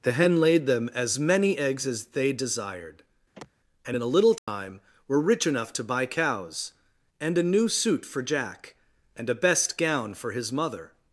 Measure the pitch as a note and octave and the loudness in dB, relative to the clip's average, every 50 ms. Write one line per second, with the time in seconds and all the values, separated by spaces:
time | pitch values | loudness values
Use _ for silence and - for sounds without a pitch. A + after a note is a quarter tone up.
0 | - B2+ A#2 C3 F3 F3+ F3 E3 D#3+ D#3+ E3 E3 C#3+ C3 B2+ A#2 A#2 A#2+ - B2+ | 0 0 2 4 4 4 6 6 6 6 4 4 4 2 0 0 0 -4 -4 -4
1 | B2 A#2 G#2+ C3 D3+ D#3+ F#3 G3 G3 G3 F#3 D3 C#3+ C3+ C3+ C3+ - C3+ A#2+ G#2+ | -2 -2 -2 -2 2 2 2 4 2 0 0 0 -2 -2 -2 -2 -4 -6 -6 -6
2 | - _ - C#3+ C3 C#3 C3+ A#2 C3+ A#2+ - A#2 G#2 G2 F#2+ F2+ E2+ D#2+ D#2 D#2 | -10 _ -4 -2 0 0 0 -2 -4 -4 -4 -6 -6 -8 -10 -12 -14 -16 -18 -20
3 | _ _ _ _ _ _ _ - - _ _ _ _ _ _ _ _ B2 B2 A#2+ | _ _ _ _ _ _ _ -20 -20 _ _ _ _ _ _ _ _ -6 -4 -2
4 | A#2 A#2+ C3+ F3+ G#3 A3+ A3 - _ - G#2 G2+ G2 F#2+ F#2+ G2 _ _ _ _ | -2 2 4 6 6 6 4 4 _ -8 -8 -8 -8 -12 -14 -18 _ _ _ _
5 | _ - C3+ D3 D3+ F#3 A#3 A3+ - E3+ C#3+ A#2+ A2+ - - - A#2 G#2+ B2+ B2+ | _ 0 0 2 4 4 2 2 2 0 0 0 -2 -4 -6 -8 -4 -2 0 -2
6 | B2+ B2+ - D#3+ E3 D3 B2 G2+ F2+ E2 - - - - _ _ _ _ _ _ | -2 -2 0 0 0 0 -2 -4 -6 -10 -10 -10 -12 -12 _ _ _ _ _ _
7 | _ _ _ _ D3 D#3+ F3 F3 E3+ F3 F#3 G#3 A#3 A3 - - - A#3 E3+ B2+ | _ _ _ _ -4 0 2 2 2 4 2 2 2 2 0 0 0 0 0 0
8 | - - - C#3 B2 B2 D3+ C#3+ B2 G2 E2 - - - _ _ _ _ _ _ | -2 -6 -8 -8 -4 -2 -2 -2 -2 -4 -10 -14 -20 -20 _ _ _ _ _ _
9 | _ _ _ - A#2+ A#2+ A#2+ A2 - F3+ E3+ D3+ - - - - E3 D#3+ D#3 C3+ | _ _ _ -8 -4 -4 -2 2 2 2 4 2 0 -2 -2 -2 0 0 0 0
10 | A2 G#2+ F#2+ - - A#2 G2+ B2 A#2 G#2+ B2 C#3+ E3 D3+ A2 F2 D#2+ - _ _ | -2 -4 -10 -8 -8 -6 -6 -4 -6 -4 -2 -2 -2 -4 -6 -8 -14 -18 _ _
11 | _ _ | _ _